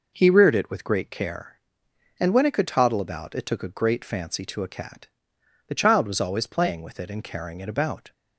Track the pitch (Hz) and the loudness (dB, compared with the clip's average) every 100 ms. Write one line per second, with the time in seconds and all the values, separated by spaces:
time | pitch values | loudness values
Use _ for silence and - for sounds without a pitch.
0 | _ - 180 185 190 110 - 101 - 101 | _ 4 6 8 8 6 -2 -8 -2 -2
1 | 87 - 90 82 - _ _ _ _ _ | -2 -8 -8 -8 -14 _ _ _ _ _
2 | _ _ 185 226 294 - 175 - 123 110 | _ _ 2 2 2 0 0 2 2 2
3 | 95 80 78 - - 110 92 - 113 120 | -4 -6 -6 -8 -4 -6 -6 -2 0 0
4 | - 98 85 - 95 - 92 - - - | -4 -8 -6 -8 -8 -8 -8 -8 -12 -16
5 | - _ _ _ _ _ _ - - 214 | -20 _ _ _ _ _ _ 0 4 4
6 | 107 98 92 101 - - 175 85 82 - | 2 -2 -2 -2 -4 -2 -2 -2 -10 -10
7 | 90 104 - 85 85 85 95 117 151 87 | -8 -8 -8 -10 -8 -8 -6 -4 -4 -6
8 | - _ _ | -14 _ _